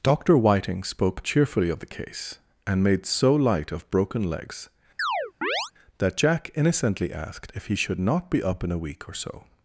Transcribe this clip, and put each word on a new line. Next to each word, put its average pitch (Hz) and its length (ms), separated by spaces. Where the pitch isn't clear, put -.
Doctor 151 320
Whiting 98 480
spoke - 380
cheerfully 120 480
of 80 80
the - 80
case, - 540
and 95 180
made 98 220
so 131 300
light 113 360
of 80 200
broken 98 360
legs, - 420
that 95 180
Jack 160 380
innocently 139 580
asked 78 420
if - 120
he 104 80
should 92 260
not 135 320
be 139 120
up 92 220
in 87 60
a 87 80
week 78 280
or - 60
so. - 320